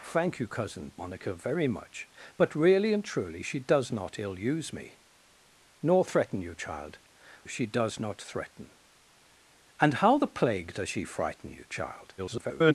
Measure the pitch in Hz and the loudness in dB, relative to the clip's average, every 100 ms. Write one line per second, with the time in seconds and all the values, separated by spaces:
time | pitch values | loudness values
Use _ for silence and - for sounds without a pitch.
0 | - 165 175 - 113 - 107 - 73 - | 0 0 0 -2 -6 -4 -6 -6 -14 -12
1 | 90 92 117 87 117 165 143 85 - - | -10 -8 -8 -6 -4 0 0 -2 -8 -16
2 | - - - - 180 151 170 190 220 208 | -16 -20 -20 2 2 6 6 6 4 0
3 | - - 90 85 - 143 127 147 127 113 | 0 -4 -4 -6 -6 -6 2 2 4 -4
4 | 90 - 101 90 110 160 - 87 - - | -4 -6 -8 -4 -2 -2 -4 -10 -12 -20
5 | _ _ _ _ _ _ _ _ 147 185 | _ _ _ _ _ _ _ _ 4 4
6 | - 175 - 104 85 82 - 78 71 - | 4 2 2 -2 -6 -8 -8 -8 -10 -16
7 | _ _ - - - - 113 120 110 - | _ _ -20 -20 -14 -6 -2 0 0 -2
8 | 110 98 - - - - - _ _ _ | -6 -8 -8 -8 -10 -14 -20 _ _ _
9 | _ _ _ _ _ _ _ - 151 127 | _ _ _ _ _ _ _ 2 4 6
10 | 202 285 294 - 143 98 85 - 90 110 | 6 6 2 2 2 2 -4 -6 -4 -4
11 | 82 - 78 - 71 67 - - 64 - | -6 -4 -4 -4 -14 -16 -12 -8 -8 -8
12 | - - 92 113 123 - 160 | -16 -10 -8 -6 -6 4 6